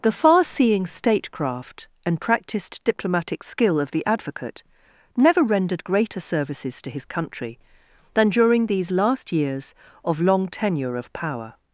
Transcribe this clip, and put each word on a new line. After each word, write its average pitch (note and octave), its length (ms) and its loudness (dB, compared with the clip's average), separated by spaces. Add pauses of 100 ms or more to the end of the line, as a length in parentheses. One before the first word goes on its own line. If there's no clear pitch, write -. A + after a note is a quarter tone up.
The A3+ 80 4
far E4 320 6
seeing G#3+ 440 2
statecraft - 1000 -4 (200)
and E3+ 120 0
practised - 640 -4
diplomatic F3+ 600 -2
skill F#3 360 2
of C#3+ 120 -2
the D#3+ 160 -2
Advocate - 560 -6 (520)
never D#4+ 280 6
rendered F#3+ 420 0
greater G3 360 0
services C#3+ 640 -4
to - 80 -10
his B2+ 140 -8
country - 560 -8 (540)
than A3 160 4
during A#3 360 4
these F#3 240 -2
last G3+ 400 0
years C#3 440 -2 (280)
of D#3+ 200 -2
long F#3+ 260 2
tenure C#3+ 480 -4
of B2 160 -8
power. A#2 440 -8 (180)